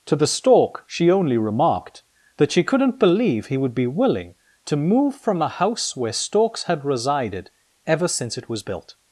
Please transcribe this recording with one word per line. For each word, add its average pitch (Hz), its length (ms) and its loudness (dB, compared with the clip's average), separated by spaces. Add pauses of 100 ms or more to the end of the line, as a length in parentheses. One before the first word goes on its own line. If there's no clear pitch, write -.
To - 100 0
the 143 120 2
stork - 600 2
she 170 240 2
only 170 260 2
remarked, 110 640 -2 (340)
that 147 140 2
she 180 120 2
couldn't 269 360 0
believe 180 480 2
he 135 100 -4
would 135 180 -2
be 127 120 0
willing 127 480 -2 (300)
to - 100 -2
move 226 400 2
from 185 260 -2
a 147 60 0
house - 480 -4
where 117 180 -4
storks - 500 -2
had 156 220 -4
resided 123 640 -2 (360)
ever 160 220 0
since - 300 -6
it - 120 -14
was 110 140 -6
built. - 360 -10 (160)